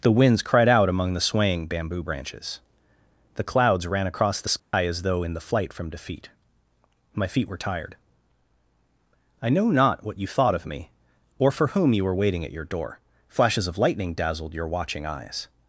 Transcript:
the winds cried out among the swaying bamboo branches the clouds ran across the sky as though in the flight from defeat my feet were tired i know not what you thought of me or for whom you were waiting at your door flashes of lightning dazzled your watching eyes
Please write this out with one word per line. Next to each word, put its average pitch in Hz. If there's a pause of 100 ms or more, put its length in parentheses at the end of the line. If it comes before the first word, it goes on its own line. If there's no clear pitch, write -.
the 117
winds 120
cried 117
out 113
among 92
the 87
swaying 92
bamboo 82
branches - (760)
the 101
clouds 104
ran 95
across 101
the -
sky -
as 87
though 90
in 85
the 80
flight 104
from 85
defeat - (840)
my 101
feet 110
were 92
tired 87 (1500)
i 117
know 196
not 131
what 98
you 98
thought 117
of 82
me 73 (480)
or 135
for 147
whom 160
you 98
were 92
waiting 92
at 65
your 80
door 80 (280)
flashes 113
of 85
lightning 104
dazzled 80
your 80
watching 82
eyes 69 (180)